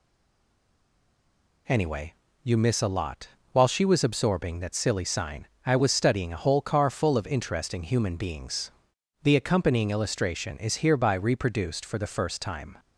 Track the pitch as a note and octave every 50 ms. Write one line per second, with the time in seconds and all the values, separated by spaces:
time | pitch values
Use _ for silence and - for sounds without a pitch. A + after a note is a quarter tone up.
0 | _ _ _ _ _ _ _ _ _ _ _ _ _ _ _ _ _ _ _ _
1 | _ _ _ _ _ _ _ _ _ _ _ _ _ - C#3 A2 F2+ D#2+ D2+ D2
2 | D2+ D#2 _ _ _ _ _ _ _ B2 A#2 A2+ A2+ A#2 A2+ - - G2+ F#2+ F2+
3 | D#2+ C#2 D2+ _ - - - _ _ _ _ C3 B2+ B2 - - G3 F#3+ F#3 D3
4 | - A#2+ G#2+ - - A2 G2 E2 - E2 E2 F2 F2+ E2+ - - - C3+ G#2+ F#2+
5 | F2 - - G#2+ F2 E2+ E2 - - _ _ _ _ B2+ B2+ B2+ C#3 C3 - -
6 | - D3 A2+ G2+ F2+ E2 E2+ D#2+ - D3 C3+ C#3+ - - - D3 C#3+ C3 - -
7 | - D#3 C#3 A#2 F#2+ - D3 B2 - - F#2 E2 - - - F2+ E2+ D#2+ B2+ B2
8 | A2 F#2 F2 E2 - F2+ D#2 C#2+ C2 B1+ - - - - _ _ _ _ _ _
9 | _ _ _ _ - D3 C#3+ C3+ _ - F3 F#3 - D#3+ B2+ A#2 A2 G2+ G#2 G#2+
10 | G#2+ - - - A2+ F#2 E2 - - F#2+ F#2+ - G#2+ A2+ - - - D#3 D#3 B2
11 | B2 G#2+ G2 F#2 F#2+ A#2 B2+ - - B2 G#2 A2 F#2 E2 D#2+ - - - - G#2
12 | G#2 - - - F#2+ E2+ - - - - F2 D2+ - - F#2 - _ _ _